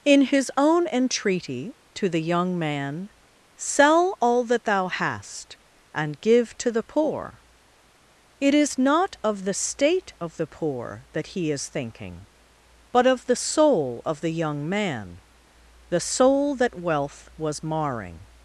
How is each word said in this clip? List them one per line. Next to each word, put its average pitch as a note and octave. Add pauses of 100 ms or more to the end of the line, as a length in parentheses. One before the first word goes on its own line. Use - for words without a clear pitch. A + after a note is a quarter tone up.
In C#4
his C4+
own D#4+
entreaty G3 (180)
to -
the E3
young F3
man, D3+ (440)
'Sell E4
all A#3+
that A#3
thou G3
hast - (360)
and D3+
give A#3
to B3
the A3
poor,' A3+ (960)
it C#4
is D4
not D4
of G#3
the G3
state -
of E3+
the D#3+
poor A#2+
that D#3
he D#3+
is C#3
thinking G2+ (640)
but B3
of B3+
the B3
soul F3
of D#3
the E3
young D#3
man, C3+ (720)
the F3
soul C#4
that A#3+
wealth D#3
was D3+
marring. B2+ (180)